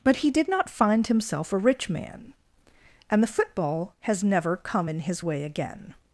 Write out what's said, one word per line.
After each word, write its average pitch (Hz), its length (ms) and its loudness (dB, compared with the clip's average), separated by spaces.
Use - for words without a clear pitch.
But 262 140 6
he 294 140 2
did 311 180 2
not 381 220 0
find 214 380 2
himself 214 440 0
a 196 60 0
rich 254 320 0
man; - 440 -10
and 214 120 4
the 226 60 2
football 170 760 -2
has 202 220 0
never 180 320 2
come 175 340 -2
in 160 140 -4
his 170 220 -4
way 151 220 -4
again. - 520 -8